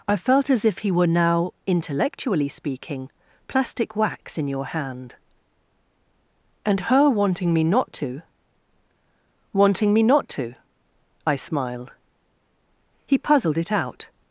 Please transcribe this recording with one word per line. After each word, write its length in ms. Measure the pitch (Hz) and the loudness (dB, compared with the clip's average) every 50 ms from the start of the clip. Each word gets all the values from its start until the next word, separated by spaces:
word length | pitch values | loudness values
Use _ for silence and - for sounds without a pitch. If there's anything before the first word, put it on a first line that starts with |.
| _ | _
I 80 | - 208 | 0 -2
felt 340 | 185 - - 262 277 269 - | 0 2 2 2 2 4 2
as 160 | 269 214 - | 0 2 2
if 140 | 220 185 - | 0 0 0
he 120 | - 202 | -2 0
were 160 | 180 175 180 | 2 2 2
now, 440 | 170 165 175 170 170 170 170 170 185 _ _ _ | 4 4 2 2 2 2 2 0 -2 _ _ _
intellectually 840 | - 180 175 - - 143 143 208 277 - - - 254 202 156 143 143 | -2 0 0 -2 -2 -2 -2 -2 -2 -4 -6 -4 -2 0 0 0 -2
speaking, 600 | - - - 147 135 123 - - 147 131 131 131 _ _ _ _ _ _ _ | -4 -6 -6 -6 -6 -6 -8 -10 -8 -10 -10 -12 _ _ _ _ _ _ _
plastic 480 | - - 262 254 - - - 226 - - | -4 -2 -2 -2 -2 -2 -4 -4 -4 -2
wax 420 | 214 220 180 123 - _ - - | -2 -2 -2 -4 -10 _ -8 -6
in 100 | - 147 | -4 -4
your 200 | 139 139 135 135 | -4 -4 -4 -6
hand. 480 | - - 160 143 135 127 127 127 120 - _ _ _ _ _ _ _ _ _ _ _ _ _ _ _ _ _ _ _ _ _ _ _ _ _ _ _ _ _ _ | -4 -4 -6 -6 -6 -8 -10 -14 -16 -18 _ _ _ _ _ _ _ _ _ _ _ _ _ _ _ _ _ _ _ _ _ _ _ _ _ _ _ _ _ _
"And 160 | 214 196 185 | -2 0 0
her 280 | 175 - 254 269 294 294 | 0 2 2 4 4 4
wanting 440 | 240 208 202 196 180 - 185 175 165 | 4 2 0 0 0 0 0 0 2
me 100 | 160 160 | 2 2
not 280 | 160 185 247 - _ - | 2 2 0 0 _ -6
to?" 280 | - - 127 123 156 - _ _ _ _ _ _ _ _ _ _ _ _ _ _ _ _ _ _ _ _ _ _ _ _ _ | -6 -6 -6 -6 -10 -14 _ _ _ _ _ _ _ _ _ _ _ _ _ _ _ _ _ _ _ _ _ _ _ _ _
"Wanting 420 | - 196 202 196 196 - 214 208 208 | 2 4 4 4 4 2 2 2 2
me 100 | 220 220 | 4 4
not 260 | 220 269 294 - - | 4 4 2 2 -2
to," 240 | - - 127 117 123 _ _ _ _ _ _ _ _ _ _ _ _ _ _ | -6 -6 -6 -6 -8 _ _ _ _ _ _ _ _ _ _ _ _ _ _
I 100 | 151 143 | -2 -2
smiled. 580 | 135 - - 165 147 131 123 123 123 123 - - _ _ _ _ _ _ _ _ _ _ _ _ _ _ _ _ _ _ _ _ _ _ | -2 -2 -4 -2 -4 -4 -4 -6 -8 -10 -14 -18 _ _ _ _ _ _ _ _ _ _ _ _ _ _ _ _ _ _ _ _ _ _
He 100 | - 277 | -2 -2
puzzled 400 | 262 - - 302 269 208 165 143 | 0 2 2 2 2 2 0 -2
it 140 | 160 165 - | -2 -2 -2
out. 400 | 220 185 135 127 - _ - - _ _ _ _ | -2 -2 -2 -4 -8 _ -14 -14 _ _ _ _